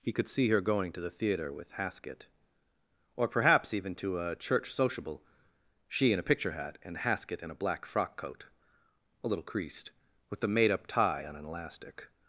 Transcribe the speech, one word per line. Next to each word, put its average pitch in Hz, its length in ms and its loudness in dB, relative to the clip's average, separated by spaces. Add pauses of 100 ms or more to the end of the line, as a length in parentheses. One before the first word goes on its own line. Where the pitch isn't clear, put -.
He 120 100 0
could 110 200 0
see 127 180 2
her 107 140 6
going 95 320 0
to 87 80 -6
the 87 80 -4
theatre 85 420 0
with 76 200 -10
Haskett, - 560 -8 (920)
or 120 100 2
perhaps 135 460 4
even 95 220 -2
to 92 220 -2
a, 87 160 -2
Church - 400 0
Sociable', 82 480 -2 (680)
she 123 240 4
in 90 60 2
a 85 40 -4
picture 101 280 2
hat' 76 300 -8
and 85 180 -8
Haskett 101 420 -2
in 80 100 -8
a - 40 -10
black 90 300 -2
frock - 300 -2
coat, - 300 -10 (760)
a 123 60 -4
little 90 160 0
creased, - 480 -6 (380)
with 104 100 -6
the 110 80 0
made 107 240 6
up - 160 -2
tie 80 380 2
on 76 100 -8
an 73 80 -10
elastic. - 680 -10 (180)